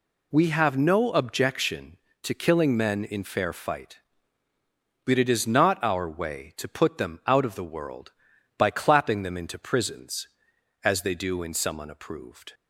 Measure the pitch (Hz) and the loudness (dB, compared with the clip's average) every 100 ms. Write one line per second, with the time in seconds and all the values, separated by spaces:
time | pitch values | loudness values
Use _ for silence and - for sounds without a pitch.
0 | _ _ _ 147 170 156 156 135 151 196 | _ _ _ 2 2 2 2 4 2 4
1 | 240 165 123 - 131 - - 78 71 87 | 2 0 -2 0 0 0 -6 -6 -12 -20
2 | _ _ - 123 - 170 156 113 110 104 | _ _ -8 -2 2 4 4 2 0 -2
3 | 107 104 95 - 90 82 - 76 65 - | -4 -8 -6 -4 -4 -6 -8 -8 -12 -20
4 | _ _ _ _ _ _ _ _ _ _ | _ _ _ _ _ _ _ _ _ _
5 | - 127 123 113 113 123 175 196 113 92 | 0 2 2 0 2 4 4 2 0 0
6 | 87 78 80 69 69 - - - 160 - | -4 -6 -8 -8 -12 -12 -12 0 0 0
7 | 92 80 - 135 131 98 85 78 71 64 | -6 -4 2 2 2 -6 -10 -10 -10 -12
8 | 67 _ _ _ _ _ 104 - - 147 | -16 _ _ _ _ _ 0 2 6 6
9 | - 104 92 90 85 90 - 127 101 64 | 4 -2 -2 -6 -8 -12 -2 0 0 -8
10 | 65 - - _ _ _ _ _ - 95 | -10 -10 -10 _ _ _ _ _ -2 0
11 | 101 87 95 90 82 82 90 78 76 76 | -2 -4 -4 -4 -6 -4 -4 -6 -12 -16
12 | - 78 62 - - _ | -14 -14 -14 -20 -20 _